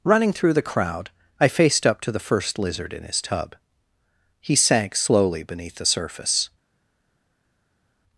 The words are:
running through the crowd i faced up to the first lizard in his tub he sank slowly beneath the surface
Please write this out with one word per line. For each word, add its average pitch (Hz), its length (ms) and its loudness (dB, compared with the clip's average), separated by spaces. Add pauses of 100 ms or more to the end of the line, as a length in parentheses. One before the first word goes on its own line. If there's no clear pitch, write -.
running 214 300 4
through 165 200 2
the 151 100 2
crowd 87 480 -4 (280)
i 147 80 6
faced - 380 2
up 113 160 2
to - 100 -6
the 107 80 -4
first - 380 -2
lizard 87 340 -4
in 80 120 -12
his - 180 -6
tub 80 340 -6 (840)
he - 160 -2
sank 110 400 2
slowly 95 480 2
beneath 85 320 -12
the 87 100 -10
surface - 640 -2 (1700)